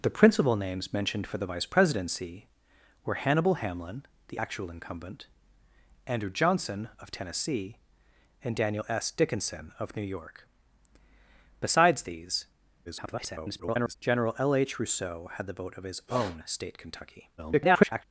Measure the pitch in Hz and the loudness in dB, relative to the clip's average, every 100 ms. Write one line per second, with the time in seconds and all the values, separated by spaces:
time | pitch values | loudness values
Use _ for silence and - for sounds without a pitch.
0 | 113 - 220 208 143 107 95 95 - 104 | -2 8 8 8 4 2 0 -4 -2 -2
1 | 104 107 95 95 95 87 - 185 185 117 | 0 -2 -4 -4 -4 -4 2 4 6 4
2 | 87 - 87 90 - _ _ _ _ _ | -4 -6 -8 -10 -20 _ _ _ _ _
3 | - 104 139 156 175 175 104 87 85 120 | -4 0 2 4 4 2 -2 -6 -8 -10
4 | - _ - - 113 - 92 85 - 85 | -14 _ -10 -6 -6 -6 -8 -10 -10 -10
5 | 87 117 - _ _ _ _ _ _ - | -10 -14 -18 _ _ _ _ _ _ -18
6 | - 120 101 95 165 190 - 101 113 - | -6 -4 -4 2 2 2 -2 -8 -8 -12
7 | - - 90 80 - 123 95 - _ _ | -14 -10 -8 -6 -2 -2 -4 -12 _ _
8 | _ _ _ _ 123 113 107 104 107 113 | _ _ _ _ -6 0 0 0 -2 -4
9 | - - 160 113 - 80 78 - 107 - | -4 0 2 2 -4 -8 -14 -10 -8 -6
10 | 101 92 80 - - _ _ _ _ _ | -6 -6 -10 -20 -20 _ _ _ _ _
11 | _ _ - - _ _ - - 175 135 | _ _ -20 -20 _ _ 2 6 6 6
12 | - 82 87 - - _ _ _ 87 - | -4 -12 -8 -8 -8 _ _ _ -14 -12
13 | - 120 - 85 85 - 110 117 120 - | -8 -8 -8 -8 -8 -6 -4 0 -2 -2
14 | - 123 113 - 135 135 135 - 110 - | 0 2 2 2 2 4 2 -2 -2 -2
15 | 92 85 87 - 95 92 92 90 92 90 | -4 -6 -10 -8 -8 -6 -10 -8 -10 -10
16 | - 123 104 82 - - 95 - 85 - | -2 -2 -2 -4 -10 -8 -8 -10 -16 -14
17 | - - - - 117 147 156 - - - | -16 -18 -20 -14 0 2 6 6 6 4
18 | - | -6